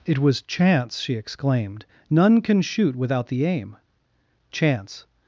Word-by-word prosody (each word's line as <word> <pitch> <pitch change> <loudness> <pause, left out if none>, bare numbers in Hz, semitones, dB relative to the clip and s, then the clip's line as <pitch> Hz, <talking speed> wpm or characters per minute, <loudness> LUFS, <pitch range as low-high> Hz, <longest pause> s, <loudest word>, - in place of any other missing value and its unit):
"It 160 -5 0
was 140 -3 +2
chance!" 175 -10 +1
she 135 - -3
exclaimed; 110 -2 -4 0.2
"none 200 +9 +6
can 210 -2 +2
shoot 175 - -1
without 125 -1 -3
the 130 +3 -2
aim!" 115 - -4 0.7
"Chance!" 130 -11 -2
140 Hz, 135 wpm, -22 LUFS, 120-175 Hz, 0.7 s, none